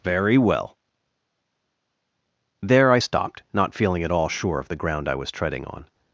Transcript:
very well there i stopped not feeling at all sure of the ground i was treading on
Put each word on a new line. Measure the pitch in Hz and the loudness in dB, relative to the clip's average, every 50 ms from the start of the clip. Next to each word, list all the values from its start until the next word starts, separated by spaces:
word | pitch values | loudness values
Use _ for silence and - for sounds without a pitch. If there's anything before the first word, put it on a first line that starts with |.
| _ | _
very | 92 90 92 98 104 120 | 0 0 2 2 4 4
well | 135 123 98 82 57 50 - _ _ _ _ _ _ _ _ _ _ _ _ _ _ _ _ _ _ _ _ _ _ _ _ _ _ _ _ _ _ _ _ _ _ _ _ _ _ | 4 4 4 2 0 -4 -8 _ _ _ _ _ _ _ _ _ _ _ _ _ _ _ _ _ _ _ _ _ _ _ _ _ _ _ _ _ _ _ _ _ _ _ _ _ _
there | - 101 127 131 135 131 | 0 4 4 6 6 6
i | 123 123 | 4 4
stopped | - - - - 95 - - - _ _ - | 2 0 -2 -4 -4 -4 -10 -18 _ _ -2
not | 104 95 - - | -2 -2 -2 0
feeling | - 113 95 90 85 82 | -2 0 0 0 -2 -2
at | 80 | -2
all | 87 85 80 80 | 0 0 0 -2
sure | - - - 95 80 69 | -4 -4 -4 -2 -2 -4
of | 67 _ | -4 _
the | 87 | -8
ground | 78 - 85 78 76 71 71 | -4 -4 -4 -4 -2 -4 -4
i | 67 | -4
was | 67 67 - | -4 -6 -10
treading | - - 87 78 69 64 67 | -6 -6 -6 -4 -4 -6 -10
on | - - - - _ _ _ _ _ | -12 -14 -16 -18 _ _ _ _ _